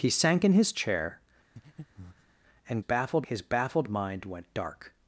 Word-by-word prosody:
He 130 - +3
sank 165 +6 +4
in 200 -2 +7
his 215 +1 +6
chair, 210 - -2 1.4
and 115 -3 -4
baffled 130 +7 -1
his 120 -5 -5
baffled 125 - -1
mind 100 -2 -4
went 90 -2 -12
dark. - - -8
125 Hz, 140 wpm, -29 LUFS, 100-160 Hz, 1.4 s, in